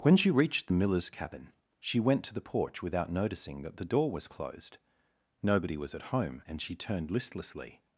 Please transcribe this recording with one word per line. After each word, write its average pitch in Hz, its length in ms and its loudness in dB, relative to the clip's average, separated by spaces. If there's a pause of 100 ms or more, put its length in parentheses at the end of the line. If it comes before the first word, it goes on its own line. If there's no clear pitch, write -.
When 170 160 10
she 190 140 6
reached 156 340 4
the - 80 0
miller's 90 400 2
cabin, 69 400 -12 (300)
she - 180 -2
went 131 280 2
to 104 80 -14
the - 140 -6
porch 87 320 -2
without 87 300 -2
noticing 85 520 -4
that - 160 -12
the 82 120 -8
door 147 220 2
was 78 160 -8
closed. - 500 -12 (640)
Nobody 90 340 0
was 71 160 -8
at - 220 -8
home 73 320 -2
and 78 160 -8
she 90 140 -10
turned 85 340 -6
listlessly. - 720 -8 (160)